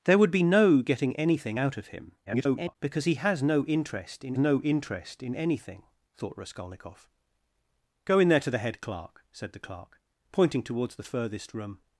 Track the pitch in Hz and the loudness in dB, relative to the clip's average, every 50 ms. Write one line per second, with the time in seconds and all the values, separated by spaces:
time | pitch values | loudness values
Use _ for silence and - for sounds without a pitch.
0 | _ - 185 202 214 180 170 185 175 170 185 208 220 190 156 135 117 - 131 - | _ 6 6 6 6 6 6 4 4 6 6 8 8 8 6 6 4 2 0 0
1 | 147 127 - - 156 165 165 147 - 113 107 123 135 139 - 107 - - - - | 0 -2 -2 0 2 2 2 2 0 -6 -4 -2 -2 -2 -4 -6 -12 -12 -16 -16
2 | - - _ _ _ 98 110 123 - 139 131 - 170 175 _ _ - 143 - 156 | -16 -18 _ _ _ -4 -4 -2 0 0 -2 0 -4 -8 _ _ -8 -4 -4 -2
3 | 139 175 170 120 147 208 196 143 131 147 156 147 131 151 156 160 147 - - 101 | -2 -2 -2 0 0 -2 0 0 0 2 2 0 0 0 -2 -2 -2 -4 -8 -10
4 | 95 - - - - 131 127 131 143 151 143 131 147 151 151 147 143 - 104 90 | -12 -12 -18 -14 -10 -6 -2 0 2 2 2 2 2 0 0 0 -2 -4 -8 -8
5 | - - - _ 123 123 123 - 160 170 156 110 - - 92 95 _ _ _ _ | -8 -14 -16 _ -10 -8 -6 -4 -2 -2 -2 -4 -6 -14 -18 -18 _ _ _ _
6 | _ _ _ _ 120 98 - - 95 - - - 92 90 92 _ - - 87 - | _ _ _ _ -10 -10 -10 -12 -14 -14 -12 -14 -14 -14 -14 _ -18 -20 -20 -20
7 | _ _ _ _ _ _ _ _ _ _ _ _ _ _ _ _ _ _ _ _ | _ _ _ _ _ _ _ _ _ _ _ _ _ _ _ _ _ _ _ _
8 | _ - 190 196 185 175 165 143 - 147 123 113 104 117 110 _ - - 101 87 | _ 2 4 4 6 6 4 4 2 0 -4 -2 -4 -6 -6 _ -10 -10 -8 -10
9 | 80 - _ - _ _ _ - 107 95 - 98 - - 95 87 - _ _ _ | -10 -16 _ -20 _ _ _ -14 -14 -12 -12 -16 -16 -14 -16 -16 -16 _ _ _
10 | _ _ _ _ _ _ - 196 185 160 - 131 - - 117 120 123 117 - - | _ _ _ _ _ _ 2 2 2 2 2 -2 -4 -4 -4 -4 -4 -6 -8 -14
11 | 113 - - 123 117 110 104 101 - - - 110 107 101 98 - _ _ _ | -12 -8 -6 -6 -4 -6 -8 -10 -12 -12 -12 -10 -10 -10 -12 -14 _ _ _